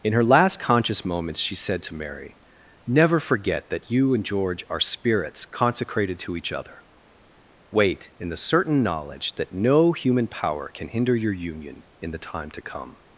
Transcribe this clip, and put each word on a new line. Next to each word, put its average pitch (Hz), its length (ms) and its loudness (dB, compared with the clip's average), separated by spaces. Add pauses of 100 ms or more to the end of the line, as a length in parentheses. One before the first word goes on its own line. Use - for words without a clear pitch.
In 107 100 0
her 117 100 4
last 147 360 6
conscious 117 460 2
moments, 85 340 -2
she - 140 -2
said 90 300 -2
to - 100 -8
Mary, 71 440 -12 (480)
"Never 156 340 4
forget 98 500 -2
that 85 200 -6
you 131 240 2
and 107 100 0
George 95 460 -2
are 82 100 -4
spirits - 640 0
consecrated 107 760 -2
to 90 160 -6
each - 160 -6
other. - 320 -10 (840)
Wait 101 480 2
in 90 120 -6
the 82 60 -4
certain 156 460 2
knowledge 76 540 -4
that - 160 -4
no 139 400 4
human 123 340 0
power 76 460 -6
can 78 160 -10
hinder 120 280 0
your 110 180 -2
union 78 500 -10 (160)
in 82 100 -8
the 80 140 -10
time 78 260 -8
to - 100 -12
come." 65 380 -12 (180)